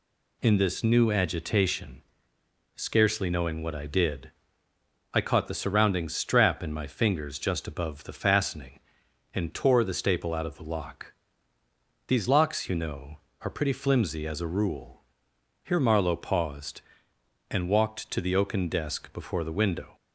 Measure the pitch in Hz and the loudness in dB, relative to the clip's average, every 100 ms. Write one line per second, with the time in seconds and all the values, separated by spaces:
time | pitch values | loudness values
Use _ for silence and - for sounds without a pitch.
0 | _ _ _ _ 117 101 95 - 113 120 | _ _ _ _ 2 4 2 0 2 4
1 | 113 107 87 85 - 104 95 - 80 67 | 4 2 0 -2 0 2 2 -2 -10 -16
2 | _ _ _ _ _ _ _ - - 113 | _ _ _ _ _ _ _ -12 0 4
3 | 107 - 92 87 85 80 80 73 73 92 | 4 2 -2 0 0 -2 -4 -6 -2 2
4 | 85 69 - _ _ _ _ _ _ _ | 2 0 -12 _ _ _ _ _ _ _
5 | _ 110 - 113 - 92 101 101 107 92 | _ -2 2 0 0 -6 0 2 2 2
6 | 82 - - 123 104 80 82 76 73 - | -4 -6 0 4 4 2 -6 -6 -8 0
7 | 113 85 73 73 - 87 - 78 82 76 | 0 0 -6 -4 -4 -4 -6 -6 -6 -6
8 | - - 101 98 - 76 65 - _ _ | -14 -2 2 4 2 -8 -14 -20 _ _
9 | _ _ _ - 85 - 135 123 95 87 | _ _ _ -6 -4 0 4 4 2 -2
10 | 104 90 85 82 80 - 80 80 73 - | 0 0 -2 -4 -4 -6 -6 -6 -6 -14
11 | - _ _ _ _ _ _ _ _ _ | -20 _ _ _ _ _ _ _ _ _
12 | - 131 98 143 156 - - 87 80 71 | -2 -2 4 4 4 -2 -4 -2 -2 -6
13 | 67 73 _ _ 104 - 139 - 135 131 | -12 -16 _ _ -8 -2 -2 0 2 2
14 | 90 78 78 78 82 92 104 71 62 - | 2 -2 -4 -4 -2 0 0 -2 -10 -20
15 | _ _ _ _ _ _ - 175 123 107 | _ _ _ _ _ _ -4 0 4 4
16 | 90 85 - 92 80 71 - - _ _ | 4 0 0 0 0 -6 -12 -16 _ _
17 | _ _ _ _ _ 95 90 104 110 - | _ _ _ _ _ -2 2 2 2 -4
18 | - - 90 92 101 101 87 85 78 - | -6 -4 0 0 0 -2 0 -2 -4 -8
19 | - - - 90 80 82 107 76 - _ | -10 -14 -6 -4 -4 0 0 -2 -8 _
20 | _ | _